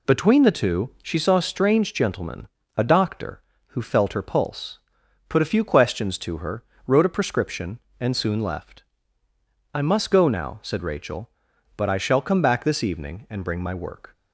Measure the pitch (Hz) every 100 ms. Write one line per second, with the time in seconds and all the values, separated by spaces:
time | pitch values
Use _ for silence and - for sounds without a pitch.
0 | - 131 190 277 262 - 95 87 113 _
1 | - 160 - 185 - - 202 220 208 -
2 | 113 92 82 - - _ _ - 117 170
3 | 185 - - - _ _ _ - - 120
4 | 101 104 - 151 104 - - - _ _
5 | _ _ _ 160 156 214 220 143 117 -
6 | 104 92 - 78 80 110 _ _ - 135
7 | 180 - 196 - - - 90 117 _ _
8 | 123 123 110 107 101 78 _ - _ _
9 | _ _ _ _ _ _ _ 147 143 214
10 | - 190 165 95 69 107 - 101 85 73
11 | - 78 113 _ _ _ _ - 101 98
12 | - 135 - 190 147 120 151 147 107 82
13 | 73 85 - 104 90 85 90 90 87 -
14 | - _ _